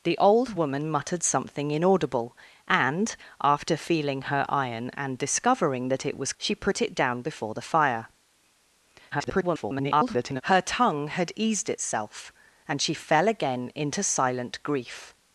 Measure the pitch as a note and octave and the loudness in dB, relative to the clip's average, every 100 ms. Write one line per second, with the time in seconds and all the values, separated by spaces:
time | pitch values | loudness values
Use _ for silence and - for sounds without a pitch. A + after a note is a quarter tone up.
0 | - - G3 A3+ B3+ F#3 D3+ C3+ D#3 D3+ | -2 4 6 6 4 0 0 0 0 -2
1 | - F3 - C3+ - - D3 D3+ F3+ F#3 | -2 -2 0 0 -2 -4 -2 2 4 4
2 | D3+ B2+ A#2 - - - - F3+ C3 D#3+ | 2 -2 -4 -12 -20 -20 0 2 2 0
3 | A3+ - - - C#3+ D3 - D#3+ - E3 | -2 -4 -16 0 2 2 0 -2 2 0
4 | C#3+ C3+ - C#3 - C#3+ B2+ A2+ B2 - | 0 -4 -2 -2 0 0 -2 -4 -8 -6
5 | C#3 C3 C#3 - - - D#3+ C3 B2+ C3 | -6 -4 -2 0 2 2 0 0 -2 -2
6 | C#3+ - C3+ - - C#3 G3+ F#3+ - F#3 | -2 -4 -6 -4 -4 -2 -2 -2 -2 0
7 | C3+ B2 C#3 - A2 A2 - D#3+ C#3+ A2+ | 0 0 -6 -6 -6 -6 0 4 4 2
8 | A2+ _ _ _ _ _ _ _ _ - | -6 _ _ _ _ _ _ _ _ -20
9 | - C3+ - F#3+ F3+ D#3+ G#2 C3+ C#3 C#3+ | -6 -4 0 0 0 -2 -4 -4 2 2
10 | B3 B2 - C3 - F#3 - - A#3+ D3+ | 2 0 -2 -6 2 2 2 2 2 2
11 | D3 F3+ F3 - A3 G#3 - - - A#2 | -4 -2 -4 -2 -2 -2 -4 -4 -4 -4
12 | G#2+ - - _ _ _ - D3 - D#3+ | -4 -12 -18 _ _ _ -6 -4 -2 -4
13 | - D#3 G3 A3 D3 B2 B2 - D3 G3+ | 4 4 4 0 -2 -2 -6 -4 -4 -2
14 | G3 - B2+ B2+ B2 - - C#3+ A#2 - | -2 0 0 0 -6 -8 -4 -4 -4 -14
15 | - _ _ | -18 _ _